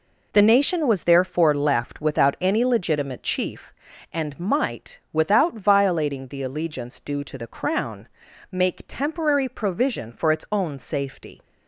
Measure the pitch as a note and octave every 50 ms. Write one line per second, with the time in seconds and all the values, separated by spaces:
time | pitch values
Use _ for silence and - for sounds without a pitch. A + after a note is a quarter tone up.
0 | _ _ _ _ _ _ - G#3 G#3 G#3+ A3+ C4 C#4+ - - A#3 G#3+ B3+ G#3 F3+
1 | - - E3+ F3 F#3 - - F3+ E3+ D#3 D3 C#3+ C#3+ D3+ C3+ A#2 A#2+ - - -
2 | - D3+ D3+ E3 C#3 C#3+ - _ F3 F#3 G3+ A3+ B3 B3+ B3 A3 F3 - D#3 D3
3 | C#3 C#3 C3 - - - - - A#3 D3 G#2 - - - _ _ _ - - -
4 | - _ - E3 D#3 D3+ C#3 D3+ F3 G3 C4+ D4+ A#3 B2+ A#2 - _ - - -
5 | _ _ - D#3 D#3+ - G3 F3+ D4+ F4 A#3+ A3 F#3 G#3 G3 G3+ G3+ F#3+ F3 E3
6 | D3+ D3 C#3+ C3 C3+ B2 C#3+ C3+ C3+ B2+ C3 D3+ E3 E3 - C3 A#2+ A#2+ - -
7 | _ - C#3+ C#3+ C#3+ - - A#2+ A#2 - - - - D4 E4 B3+ D3+ A#2 G#2+ G2
8 | A#2 _ _ _ - - - - - _ - F3+ F3+ F#3 - - - - - -
9 | C4+ D#4 D#4 - D#4+ D4+ C#4+ C#4 C4+ B3+ _ - - G3 F3 F3+ B3+ C#4 A3 D3+
10 | A2+ A2+ - - - D#3 D#3 D#3+ - _ G#3+ G#3 F#3 D#3+ C#3+ C3+ - - - C#3+
11 | C#3 C3+ - - - G2+ - - _ _ _ _ _